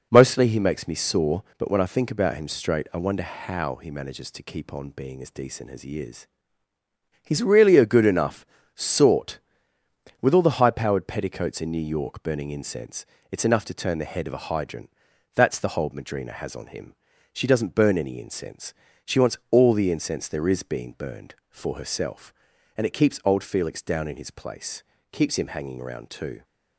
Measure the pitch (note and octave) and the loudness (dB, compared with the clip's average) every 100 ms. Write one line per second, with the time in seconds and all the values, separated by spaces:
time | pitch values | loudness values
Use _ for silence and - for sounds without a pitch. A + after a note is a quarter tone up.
0 | _ A#2+ C3 - A#2+ A2 G2 D#2+ - D#2 | _ 8 8 4 2 2 0 0 -6 -8
1 | - F#2 D2+ E2 _ _ - G2+ F#2 B2+ | -2 0 0 -2 _ _ -2 0 0 -2
2 | B2 G#2 F#2 C#2+ D2+ - - D#2 - E2+ | -4 -2 -2 -2 -8 -6 -2 -2 -4 -4
3 | F#2 G2 F2+ - - F#2 D2+ B1+ E2 D2 | -4 -4 -6 -10 -8 -6 -6 -6 -10 -10
4 | C2+ C2+ C2 - - E2 D2+ D2+ C#2 C#2 | -10 -12 -14 -16 -12 -12 -10 -12 -12 -12
5 | C2+ C2 C2 - C2+ - B1+ C2 C2+ D2+ | -12 -12 -14 -12 -12 -12 -14 -14 -10 -10
6 | B1+ - - _ _ _ _ _ _ _ | -10 -14 -20 _ _ _ _ _ _ _
7 | _ _ _ C#3+ B2 G#3 G#3 E3 A2 A#2+ | _ _ _ -2 4 6 10 8 8 6
8 | G#2+ F2+ C#2+ - _ _ _ - - - | 6 4 0 -6 _ _ _ -12 -6 4
9 | C#3 D2+ - - _ _ _ _ _ _ | 4 4 -2 -18 _ _ _ _ _ _
10 | - _ C3 F3+ E3 A#2+ A#2+ - A2+ G2 | -20 _ 4 4 4 4 2 4 0 0
11 | - A2 F#2+ - F2 - E2 E2 D#2 D2+ | -2 -6 -6 -4 -6 -4 -4 -4 -2 -4
12 | B1+ - - D2 C#2+ C#2+ C2+ A#1 A1+ - | -4 -8 -6 -6 -6 -8 -10 -12 -12 -16
13 | - _ _ G2 A#2 A2+ - - F#2+ D#2+ | -18 _ _ -2 2 2 0 -6 -4 -2
14 | D2+ F2 C#2+ C2+ - D#2+ C#2+ A#1 G1+ _ | -4 -6 -8 -10 -6 -4 -4 -12 -16 _
15 | _ _ _ - B2 - - - D2+ C#2 | _ _ _ 2 2 2 -4 -2 -4 -6
16 | C2 C#2 A#1+ A1 C2+ B1 A1+ A1 F#2 _ | -10 -10 -10 -10 -12 -12 -14 -16 -16 _
17 | _ _ _ - B2 B2+ G2+ - G#2+ F#2 | _ _ _ -6 2 2 2 4 4 4
18 | C#2 B1 G#1+ - - - - _ _ _ | -2 -10 -12 -12 -14 -16 -20 _ _ _
19 | - C3 B2+ - _ A#2+ B2 G#2 F#2+ D#2+ | -2 2 2 0 _ 6 6 6 2 0
20 | - D#2 - D#2 E2+ F#2+ - C#2+ B1 - | -4 -8 -6 -2 0 0 -2 -8 -8 -10
21 | C#2 A1 G1+ - _ - D2 C2 C#2+ - | -12 -10 -18 -20 _ -8 -8 -6 -8 -6
22 | D2 - - _ _ _ _ - A2 - | -6 -8 -20 _ _ _ _ -6 -6 2
23 | D3 - G2 G2 - G2 E2 - - E2 | 2 2 2 2 0 -2 -2 -6 -6 -4
24 | D2+ C2 C#2+ - - G#1+ - - _ _ | -4 -8 -14 -14 -14 -14 -14 -16 _ _
25 | _ - D3+ - D#2 D#2+ C#2 B1+ B1 A#1+ | _ -2 -2 0 -4 -6 -10 -10 -10 -12
26 | A1+ - D2 A1+ _ _ _ | -14 -10 -10 -10 _ _ _